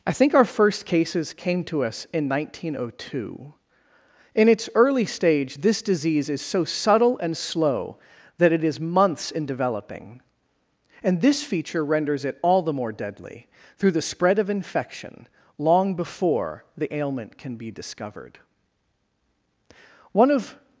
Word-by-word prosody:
I -, -, 0 dB
think 270 Hz, +2 st, +4 dB
our 265 Hz, -4 st, +8 dB
first 210 Hz, -4 st, +1 dB
cases 165 Hz, -2 st, -1 dB
came 180 Hz, -1 st, -3 dB
to 150 Hz, -4 st, -2 dB
us 110 Hz, -4 st, -6 dB
in 155 Hz, -4 st, -1 dB
nineteen 150 Hz, +3 st, -4 dB
oh 120 Hz, -, -6 dB
two. 130 Hz, +5 st, -10 dB, 0.8 s
In 220 Hz, +1 st, +6 dB
its 225 Hz, 0 st, +3 dB
early 245 Hz, 0 st, +5 dB
stage 145 Hz, -7 st, 0 dB
this 215 Hz, +8 st, +1 dB
disease 160 Hz, -7 st, 0 dB
is 145 Hz, -2 st, -4 dB
so 185 Hz, -3 st, -1 dB
subtle 225 Hz, +8 st, +3 dB
and 165 Hz, -2 st, -4 dB
slow 155 Hz, -6 st, -2 dB, 0.4 s
that 175 Hz, -1 st, +6 dB
it 165 Hz, -1 st, +1 dB
is 155 Hz, -2 st, -1 dB
months 170 Hz, 0 st, +1 dB
in 160 Hz, -2 st, -5 dB
developing; 125 Hz, -3 st, -6 dB, 0.8 s
and 180 Hz, -2 st, +1 dB
this 285 Hz, +2 st, +4 dB
feature 170 Hz, -, -3 dB
renders 150 Hz, -2 st, -1 dB
it 135 Hz, -, -5 dB
all 180 Hz, +2 st, +4 dB
the 160 Hz, -1 st, -2 dB
more 125 Hz, -5 st, -4 dB
deadly, 105 Hz, -2 st, -12 dB, 0.3 s
through 195 Hz, -1 st, +3 dB
the 165 Hz, -3 st, -1 dB
spread 180 Hz, +6 st, +1 dB
of 210 Hz, -2 st, 0 dB
infection 200 Hz, -3 st, -6 dB, 0.3 s
long 180 Hz, +6 st, +3 dB
before 175 Hz, 0 st, -3 dB
the 150 Hz, -, -5 dB
ailment 140 Hz, -7 st, -6 dB
can 130 Hz, -5 st, -11 dB
be 115 Hz, 0 st, -12 dB
discovered. 110 Hz, -, -13 dB, 1.7 s
One 235 Hz, +8 st, +6 dB
of 270 Hz, -7 st, -1 dB
165 Hz, 150 wpm, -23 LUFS, 145-195 Hz, 1.7 s, our